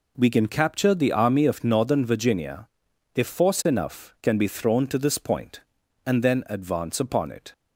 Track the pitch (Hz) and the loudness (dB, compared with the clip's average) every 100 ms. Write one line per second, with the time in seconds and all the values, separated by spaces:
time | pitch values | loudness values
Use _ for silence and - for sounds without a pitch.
0 | _ - 123 117 104 - 156 - 202 190 | _ 0 2 4 0 0 -2 2 2 2
1 | 135 - 117 135 147 - 120 110 117 143 | 2 2 2 4 2 0 2 2 2 0
2 | 117 113 117 98 71 71 110 _ _ _ | 0 0 0 -2 -4 -12 -16 _ _ _
3 | _ - 120 - 180 190 170 117 73 - | _ -4 -4 2 2 2 0 0 -2 -10
4 | - _ - 110 101 - 117 117 135 139 | -20 _ -2 0 0 0 0 0 0 -2
5 | 143 - - 76 57 - _ _ _ _ | -2 -4 -4 -6 -6 -20 _ _ _ _
6 | - 127 123 127 - 101 90 87 85 - | -2 2 2 0 -4 -10 -4 -4 -4 -6
7 | 127 117 78 50 - _ _ | -2 -2 -4 -12 -20 _ _